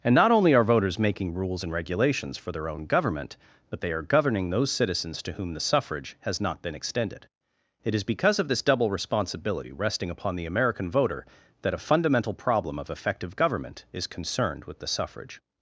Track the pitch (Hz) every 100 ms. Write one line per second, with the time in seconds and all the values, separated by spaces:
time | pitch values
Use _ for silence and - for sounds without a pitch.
0 | 120 131 214 226 180 127 110 117 98 87
1 | 107 - 92 87 95 92 87 82 82 90
2 | 139 131 69 - - 80 78 78 78 160
3 | 143 76 67 - _ _ _ 80 87 80
4 | 80 147 147 104 90 95 135 - 113 87
5 | 85 80 - 104 90 78 - 147 - 76
6 | 67 - 110 92 98 85 87 76 - 123
7 | 110 - - _ _ _ _ _ 117 104
8 | 101 113 190 208 151 113 - 127 113 95
9 | - 110 95 87 107 82 64 67 104 -
10 | 87 85 101 90 82 95 123 - 87 123
11 | 120 71 - - _ _ 98 87 - 160
12 | 160 127 110 95 - 110 85 71 71 82
13 | 107 95 90 - 165 101 64 - - 92
14 | - - 82 - 104 71 - - - -
15 | 85 - - - _ _